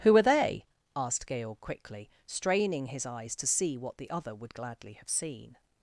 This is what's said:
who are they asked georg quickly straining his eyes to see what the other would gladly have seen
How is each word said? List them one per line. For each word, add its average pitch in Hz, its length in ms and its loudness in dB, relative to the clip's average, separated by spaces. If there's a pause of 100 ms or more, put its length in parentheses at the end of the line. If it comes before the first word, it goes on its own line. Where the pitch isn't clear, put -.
who 214 160 10
are 220 60 10
they 262 420 4 (300)
asked 127 320 -2
georg 113 340 -6
quickly - 480 -12 (160)
straining 185 640 0
his 135 180 -6
eyes 117 300 -8
to - 100 -8
see 147 320 0
what 120 200 -10
the 139 120 -14
other 160 240 -6
would 113 220 -14
gladly 117 400 -12
have - 160 -18
seen 120 480 -6 (260)